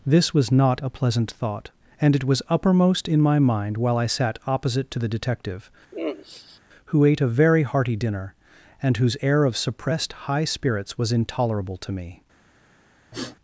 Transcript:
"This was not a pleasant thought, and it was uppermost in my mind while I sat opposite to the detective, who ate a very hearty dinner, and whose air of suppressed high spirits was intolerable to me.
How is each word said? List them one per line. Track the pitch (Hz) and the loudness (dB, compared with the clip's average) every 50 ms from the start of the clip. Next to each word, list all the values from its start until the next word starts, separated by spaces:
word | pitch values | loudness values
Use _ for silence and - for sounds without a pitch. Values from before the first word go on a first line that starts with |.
| _ | _
"This | 135 143 170 170 - - | 4 4 4 4 4 2
was | 151 127 - | 2 2 4
not | 131 131 135 131 127 - | 4 4 4 4 2 0
a | 143 127 | -4 -10
pleasant | - - 135 120 107 120 113 107 | -4 -2 -2 0 2 0 -2 -2
thought, | - _ - 110 104 107 - - _ _ _ _ _ _ | -4 _ -6 -6 -6 -8 -12 -16 _ _ _ _ _ _
and | 151 147 139 | 2 4 4
it | 139 | 4
was | 131 131 135 127 - - | 2 0 0 0 0 -2
uppermost | 170 165 - 196 185 180 180 180 185 - - - | -2 0 2 4 4 6 4 4 2 0 -2 0
in | 160 151 | 2 4
my | 151 147 147 147 | 4 4 4 4
mind | 143 127 113 104 101 104 107 | 4 4 2 0 -2 -4 -2
while | 110 120 123 120 | -2 0 0 0
I | 120 117 | 0 0
sat | 113 - - 131 113 113 - _ | -2 -2 -2 -2 -2 -2 -6 _
opposite | - 131 131 - 135 113 135 131 _ | -4 -4 -2 -2 -2 -2 -2 -4 _
to | - 127 | -4 -4
the | 117 110 | -2 -2
detective, | 113 110 - - 120 - - 104 92 95 - - _ _ - _ 185 - 330 156 135 - - - - - - - - _ _ _ - - _ | -4 -4 -2 -4 -4 -4 -6 -10 -10 -10 -14 -20 _ _ -20 _ -10 -6 -6 -6 -8 -8 -16 -20 -20 -20 -20 -20 -20 _ _ _ -20 -20 _
who | - - 147 147 | -2 2 2 4
ate | 147 147 - | 4 4 2
a | 143 | 0
very | 123 113 127 156 165 160 160 147 | -2 2 2 4 4 4 2 0
hearty | 117 - 139 127 123 117 | 0 -2 -2 -2 -2 -2
dinner, | 104 120 113 101 98 95 95 _ _ _ _ _ - _ - _ _ | -4 -4 -4 -4 -6 -8 -12 _ _ _ _ _ -20 _ -20 _ _
and | - 135 120 | -2 -2 0
whose | 101 127 120 110 - | 2 0 0 0 -2
air | - 135 143 151 147 | -2 0 2 2 2
of | 131 113 | 2 0
suppressed | - - 131 117 - - - 160 156 - - | -2 -6 -6 -8 -6 -4 -4 -4 -4 -6 -10
high | - - - - 139 147 160 | -12 -14 -6 -4 -4 -2 -2
spirits | 147 - - - 135 113 101 101 - - - | -4 -6 -4 -2 -2 -2 -2 -6 -8 -6 -4
was | 123 107 | -2 0
intolerable | 120 117 113 - - - 123 117 110 104 95 98 92 | 0 0 -2 -2 -2 -2 -2 -2 -2 -4 -4 -6 -10
to | 90 - - | -10 -8 -8
me. | 98 92 87 87 82 - _ _ _ _ _ _ _ _ _ _ _ _ _ _ _ _ _ _ - - - - - _ | -8 -8 -8 -12 -16 -20 _ _ _ _ _ _ _ _ _ _ _ _ _ _ _ _ _ _ -12 -12 -12 -12 -12 _